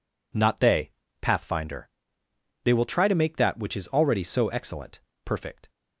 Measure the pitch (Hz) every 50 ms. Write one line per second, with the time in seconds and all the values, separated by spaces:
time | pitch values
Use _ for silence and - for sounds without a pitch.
0 | _ _ _ _ _ _ - 107 107 110 - _ 127 120 95 78 69 - _ _
1 | _ _ _ _ - - 107 90 - - 92 80 78 76 71 65 - _ _ _
2 | _ _ _ _ _ _ _ _ _ _ _ _ _ 123 123 117 120 - - 175
3 | 190 208 196 165 156 160 - - 123 98 - 107 110 98 - 104 90 - - 143
4 | 160 143 120 101 90 - - 127 117 98 - 123 - - 87 76 65 - - -
5 | _ _ _ _ _ - 107 98 - - - _ - _ _ _ _ _ _ _